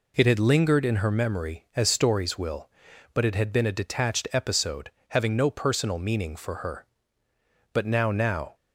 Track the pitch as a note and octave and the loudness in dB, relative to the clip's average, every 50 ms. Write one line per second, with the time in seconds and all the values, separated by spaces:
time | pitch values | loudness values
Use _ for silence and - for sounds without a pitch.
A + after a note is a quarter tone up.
0 | _ _ _ - B2 A#2+ A#2+ G#2+ G#2+ A#2 C#3+ D#3 E3 D#3 D3+ D3 C3+ B2 A2+ G2+ | _ _ _ 4 4 4 4 4 4 4 4 4 4 4 2 2 2 0 0 0
1 | G#2 G#2+ G#2 A2 A#2+ A#2 G2+ F2+ D#2+ D#2+ E2 - _ _ _ B2 A2 - - - | 0 0 0 0 0 0 -2 -4 -4 -6 -8 -10 _ _ _ 0 0 0 2 2
2 | - B2 G#2+ G2+ F2+ F2 - - F2 D#2+ D2+ - - _ _ _ _ - - - | 2 2 2 2 -2 -4 -4 -4 -4 -4 -6 -8 -10 _ _ _ _ -20 -20 -20
3 | - _ _ A#2 A#2 A2+ F#2+ G2 A2 G#2+ G2+ B2 A#2 G#2+ F#2+ - G2 - - - | -20 _ _ 0 0 0 0 0 -2 2 2 0 0 2 -2 -4 -6 -6 -2 -2
4 | B2+ A#2 A2 - - - - B2+ - - G2+ - - E2+ D2 C#2 - - _ _ | -2 -2 -2 -4 -6 -2 -4 -2 -2 0 -2 -2 -2 -4 -6 -8 -12 -16 _ _
5 | _ _ - C3 A2+ A2 A2 A2+ C3+ D3+ - - - C#3 B2 - - A2 F2+ E2 | _ _ -2 0 0 2 2 2 0 0 -2 -2 -2 -2 -2 0 -2 -4 -4 -4
6 | F2 G#2 A2+ A2 F#2 D#2 D#2 - - - F2 - - F2+ D2 - - _ _ _ | -2 -2 -2 -2 -2 -4 -8 -10 -8 -8 -8 -6 -6 -8 -8 -10 -16 _ _ _
7 | _ _ _ _ _ _ _ _ _ _ _ _ _ _ _ A#2 G#2 G#2+ A2+ A#2 | _ _ _ _ _ _ _ _ _ _ _ _ _ _ _ -2 0 2 2 2
8 | A2+ A2 G2+ G2+ A2+ A#2 G2 D#2+ D2 - - _ _ _ | 2 2 2 2 0 0 0 -2 -4 -8 -12 _ _ _